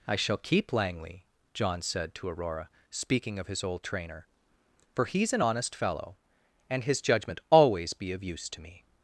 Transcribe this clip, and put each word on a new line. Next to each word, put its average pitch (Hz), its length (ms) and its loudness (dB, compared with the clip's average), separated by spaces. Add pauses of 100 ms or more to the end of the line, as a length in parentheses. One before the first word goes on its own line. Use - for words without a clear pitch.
"I 104 80 2
shall 101 220 0
keep - 360 0
Langley," 90 520 -4 (280)
John 90 280 0
said 85 340 -4
to - 120 -8
Aurora, 82 420 -4 (200)
speaking - 480 -2
of 95 100 -8
his 98 160 -6
old 90 200 -4
trainer; 82 440 -8 (680)
"for 127 100 2
he's 202 260 0
an 220 120 2
honest 117 340 0
fellow, 95 400 -2 (540)
and 131 160 -4
his 135 160 0
judgment 110 480 2
always 113 420 8
be 92 220 -4
of 98 100 -6
use 85 280 -6
to 87 100 -14
me. 87 240 -18 (180)